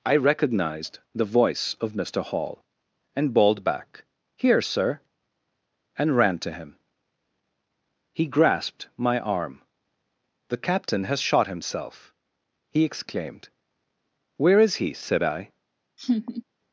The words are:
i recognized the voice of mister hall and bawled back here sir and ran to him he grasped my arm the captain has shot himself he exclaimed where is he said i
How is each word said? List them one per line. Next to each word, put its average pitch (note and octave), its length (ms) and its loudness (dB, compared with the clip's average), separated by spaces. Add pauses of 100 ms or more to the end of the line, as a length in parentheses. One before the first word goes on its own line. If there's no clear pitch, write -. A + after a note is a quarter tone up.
i C3 120 2
recognized A#2 800 0 (160)
the A2 120 0
voice G#2 540 2
of A2 140 -4
mister G2 280 -4
hall - 440 -6 (500)
and C#3 200 0
bawled G#2 280 6
back - 420 -6 (300)
here A3+ 260 2
sir A2+ 380 -2 (960)
and C#3+ 220 0
ran G2 220 2
to F2 120 -6
him D#2 260 -14 (1300)
he D#3+ 140 -2
grasped C3 720 0
my B2 220 0
arm F2 420 -4 (880)
the B2 100 -4
captain D3 460 -2
has B2+ 180 -4
shot B2 240 2
himself - 720 -10 (560)
he D#3 120 2
exclaimed - 680 -6 (880)
where F#3 220 6
is A3 180 4
he D#2+ 160 -2
said - 280 0
i E2 300 -4 (1200)